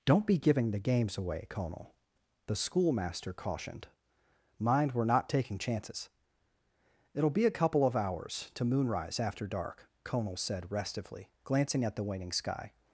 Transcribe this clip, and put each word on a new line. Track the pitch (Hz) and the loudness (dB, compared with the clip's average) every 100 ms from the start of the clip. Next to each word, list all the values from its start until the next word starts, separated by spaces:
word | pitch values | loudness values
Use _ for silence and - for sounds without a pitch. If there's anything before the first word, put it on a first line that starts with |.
"Don't | - 185 | 6 4
be | 214 180 | 6 4
giving | 151 139 117 | 6 4 2
the | 101 | 0
games | 113 123 107 - | 2 2 2 -2
away, | 90 80 - | -4 -4 -6
Conal," | - 85 - - _ _ _ _ _ - | -6 -6 -6 -14 _ _ _ _ _ -6
the | |
Schoolmaster | 104 - 180 175 117 87 - - | -4 0 2 2 2 0 -4 -10
cautioned. | 90 104 80 - - - _ _ _ _ _ _ _ | -6 -6 -4 -8 -12 -16 _ _ _ _ _ _ _
"Mind, | 110 135 147 | 2 2 2
we're | 120 | 0
not | 113 123 - | 4 2 2
taking | 139 123 98 | -2 -2 -6
chances." | - 110 - - - _ _ _ _ _ _ _ _ _ _ | -4 -4 -6 -14 -14 _ _ _ _ _ _ _ _ _ _
"It'll | 139 151 | 0 2
be | 147 226 | 4 2
a | |
couple | - 165 151 131 | 4 2 4 4
of | 117 | 2
hours | 101 85 - - - | 0 -4 -6 -10 -12
to | - | -4
moonrise | 120 135 127 95 78 - | 0 2 2 0 -2 -2
after | 113 - 101 | -2 -4 -4
dark," | 98 87 - - _ | -4 -6 -10 -20 _
Conal | - 127 107 90 | -4 -2 -2 -6
said | - 95 90 | -4 -4 -4
restively, | 101 95 - 95 - - _ | -4 -4 -8 -10 -14 -16 _
glancing | - 135 143 139 | -2 0 2 0
at | 113 - | 0 -2
the | |
waning | 101 95 90 | -4 -4 -4
sky. | - - - - _ _ | -4 -4 -6 -10 _ _